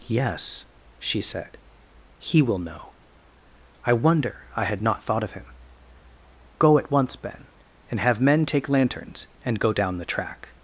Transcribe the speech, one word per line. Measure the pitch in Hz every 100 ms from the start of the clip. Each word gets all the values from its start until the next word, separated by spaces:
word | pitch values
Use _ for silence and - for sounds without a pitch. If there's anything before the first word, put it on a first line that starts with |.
Yes," | - 113 127 85 - - - - - -
she | - 110
said, | - 90 - - - - - - - -
"he | - 160
will | 123 95
know. | 85 80 - - - - - _ - - - -
I | -
wonder | 120 147 165 117 - -
I | -
had | 104 101
not | 110 -
thought | - 110
of | 107
him. | 95 - - - - - - - - - - - -
Go | 156 151
at | -
once, | 139 127 -
Ben, | 101 - - - _ _ -
and | 113
have | 117 110
men | 135 151 156
take | 143 139
lanterns | 139 127 - - - - -
and | 127 110
go | 110
down | 104 95 90
the | 85
track." | - 92 - - -